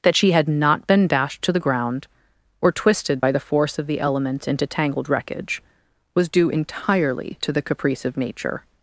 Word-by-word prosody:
That 175 -2 +5
she 195 +1 +6
had 160 -3 +4
not 150 -1 +2
been 195 -1 +6
dashed 140 -2 0
to 180 - +2
the 180 - +1
ground, 130 -3 -2 0.5
or 180 - +5
twisted 175 -8 +1
by 130 +1 +3
the 140 0 0
force 150 +1 0
of 150 - -3
the 150 -2 -3
elements 135 0 -2
into 145 +1 -1
tangled 145 -1 -2
wreckage, - - -3 0.5
was 180 -1 +2
due 175 +1 +4
entirely 155 -2 -1
to 150 - -2
the 150 0 0
caprice 135 -3 -2
of 125 +1 -4
Nature. 130 -2 -5
150 Hz, 190 wpm, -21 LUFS, 135-170 Hz, 0.5 s, she